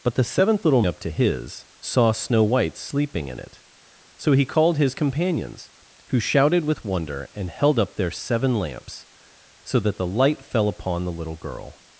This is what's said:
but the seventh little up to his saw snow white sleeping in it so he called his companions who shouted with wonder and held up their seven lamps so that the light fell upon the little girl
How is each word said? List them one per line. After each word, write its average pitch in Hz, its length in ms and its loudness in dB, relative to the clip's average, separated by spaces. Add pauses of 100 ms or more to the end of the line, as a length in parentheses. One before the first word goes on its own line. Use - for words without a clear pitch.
but 123 120 -2
the 131 80 4
seventh 196 420 2
little 135 200 6
up 87 160 0
to 82 100 -4
his 78 560 -2 (120)
saw 117 320 2
snow 110 320 2
white 107 340 2
sleeping 139 520 -4
in 62 100 -10
it - 240 -16 (540)
so - 160 2
he 135 120 4
called 160 340 2
his 139 180 0
companions 143 720 -4 (380)
who 127 100 0
shouted 151 460 2
with 151 200 -2
wonder 80 480 -4
and 95 180 -6
held 143 280 2
up 101 160 0
their 110 160 0
seven 120 480 -2
lamps 71 480 -8 (560)
so - 160 -2
that 101 180 0
the 92 100 -2
light 127 380 0
fell 107 220 0
upon 90 380 -4
the 87 80 -4
little 80 240 -6
girl 62 500 -12 (120)